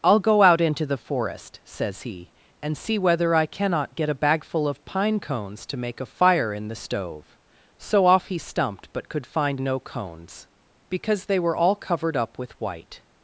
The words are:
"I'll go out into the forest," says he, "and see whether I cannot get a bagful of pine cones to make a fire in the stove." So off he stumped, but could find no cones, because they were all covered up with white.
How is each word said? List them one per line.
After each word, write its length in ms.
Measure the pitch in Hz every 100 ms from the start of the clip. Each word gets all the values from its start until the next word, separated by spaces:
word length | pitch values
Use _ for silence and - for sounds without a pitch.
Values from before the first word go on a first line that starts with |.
"I'll 160 | 170 208
go 220 | 220 208
out 200 | 190 170
into 260 | 165 151 143
the 100 | 139
forest," 640 | - 135 104 85 - -
says 380 | - - 110 95
he, 300 | 123 92 87 _ _ _
"and 160 | 151
see 220 | 151 - 214
whether 380 | 180 170 170
I 100 | 165
cannot 480 | 156 - 202 165 135
get 160 | - 151
a 60 |
bagful 520 | 139 147 160 - 165 147
of 160 | 139
pine 360 | - 190 214 214
cones 480 | - 127 98 104 -
to 100 | 127
make 240 | 120 -
a 60 | 127
fire 480 | - 180 175 113
in 140 | 104 107
the 60 |
stove." 640 | 113 - 110 90 76 - _ _ _ _ _
So 300 | - 208 185
off 220 | 185 -
he 100 | 180
stumped, 500 | - - 127 98 -
but 160 | 127 -
could 160 | 156 131
find 340 | 160 143 135
no 180 | 135 131
cones, 680 | - 127 95 82 85 - - _ _ _ _
because 380 | 185 - 208 -
they 120 | 190
were 180 | 170 -
all 200 | 175 202
covered 400 | - 165 165 143
up 220 | 113 -
with 200 | 127 -
white. 440 | 104 85 - - _ _